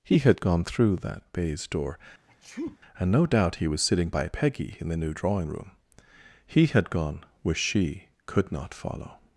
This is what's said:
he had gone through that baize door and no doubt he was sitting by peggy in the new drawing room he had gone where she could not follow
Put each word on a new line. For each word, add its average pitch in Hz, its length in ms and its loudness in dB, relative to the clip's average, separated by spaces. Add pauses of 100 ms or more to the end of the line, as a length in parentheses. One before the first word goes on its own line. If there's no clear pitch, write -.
he - 140 4
had 131 240 6
gone 85 220 2
through 104 340 2
that - 340 -10
baize 82 360 -4
door 71 320 -4 (1000)
and 92 100 0
no 143 160 4
doubt 92 380 0
he 80 40 0
was 78 140 -2
sitting 87 280 0
by 78 220 -4
peggy - 520 -4
in - 100 -8
the 82 80 -2
new 80 160 -2
drawing 90 360 -2
room - 240 -10 (760)
he 160 200 4
had 104 240 2
gone 78 340 -4 (180)
where 82 120 0
she - 540 -2 (180)
could - 260 0
not 73 200 -8
follow - 460 -10 (180)